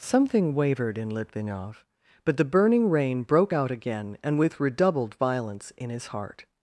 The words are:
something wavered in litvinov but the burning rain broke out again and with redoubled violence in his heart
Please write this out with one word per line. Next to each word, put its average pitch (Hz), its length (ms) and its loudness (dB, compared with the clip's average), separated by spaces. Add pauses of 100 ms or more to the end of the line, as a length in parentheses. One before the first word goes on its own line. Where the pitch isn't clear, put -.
something 226 520 2
wavered 127 420 0
in 110 140 -4
litvinov 107 720 -6 (400)
but 156 100 0
the 160 80 0
burning 214 460 4
rain 135 320 2
broke 175 320 2
out 143 180 0
again 110 540 -6
and 147 160 0
with 156 220 0
redoubled 139 540 0
violence 120 640 -4
in 123 120 -10
his 120 180 -8
heart - 380 -10 (180)